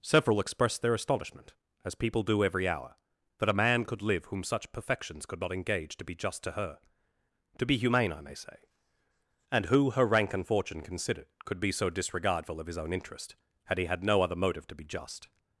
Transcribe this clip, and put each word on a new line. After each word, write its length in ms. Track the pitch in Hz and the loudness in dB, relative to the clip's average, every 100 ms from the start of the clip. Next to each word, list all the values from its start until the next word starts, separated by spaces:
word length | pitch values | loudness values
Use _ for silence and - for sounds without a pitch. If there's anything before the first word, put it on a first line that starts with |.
Several 380 | - - - 104 | 6 4 6 2
expressed 420 | 95 - 120 - | 2 2 0 2
their 140 | 120 | 0
astonishment, 580 | 113 - 139 - - - _ _ _ | 0 0 -2 -2 -14 -20 _ _ _
as 100 | 90 | -10
people 280 | - 117 113 | -4 -2 0
do 200 | 104 107 | 2 4
every 240 | 98 92 92 | 4 2 0
hour, 280 | 78 62 _ _ _ _ _ | 0 -6 _ _ _ _ _
'that 120 | 107 | 0
a 120 | 101 | 4
man 240 | 113 120 | 4 2
could 160 | 113 107 | 0 -2
live 240 | 104 90 | 0 0
whom 180 | - 98 | 0 -6
such 280 | - 113 - | -4 -4 -6
perfections 560 | - - 131 - 76 - | -12 -4 -6 -4 -12 -10
could 120 | 82 | -8
not 140 | 90 | -4
engage 420 | 92 90 101 78 - | -4 -2 -2 -4 -12
to 80 | |
be 100 | - | -12
just 260 | 87 98 - | -6 -6 -6
to 100 | - | -8
her;' 260 | 90 92 78 _ _ _ _ _ _ _ - | -6 -8 -10 _ _ _ _ _ _ _ -6
to 80 | |
be 120 | 127 131 | 0 2
humane 360 | 120 123 107 | 4 4 2
I 80 | 73 | -2
may 120 | 71 | -10
say. 240 | - - - _ _ _ _ _ _ _ _ _ | -14 -14 -18 _ _ _ _ _ _ _ _ _
And 160 | 123 107 | -2 4
who, 240 | 135 135 | 4 4
her 140 | 131 | 4
rank 280 | 117 110 101 | 4 4 4
and 140 | 95 90 | -2 0
fortune 340 | 104 - 82 | 0 0 -8
considered, 460 | 76 90 - - - _ | -8 -6 -4 -4 -8 _
could 140 | - 92 | -8 -2
be 120 | 98 | 0
so 200 | - 95 | 0 0
disregardful 680 | 85 - 90 95 85 78 80 | 0 -4 0 0 0 -2 -8
of 60 | |
his 120 | 80 82 | -6 -6
own 160 | 80 | -4
interest, 420 | 90 - - - - _ _ | -4 -6 -14 -14 -18 _ _
had 120 | - 92 | -4 -2
he 80 | |
had 180 | 87 90 | 0 0
no 180 | 98 101 | 4 4
other 120 | 90 | 4
motive 300 | 87 95 85 - | 2 0 0 -10
to 80 | |
be 100 | 71 | -16
just! 420 | 76 - 123 - - _ _ _ | -10 -10 -10 -16 -18 _ _ _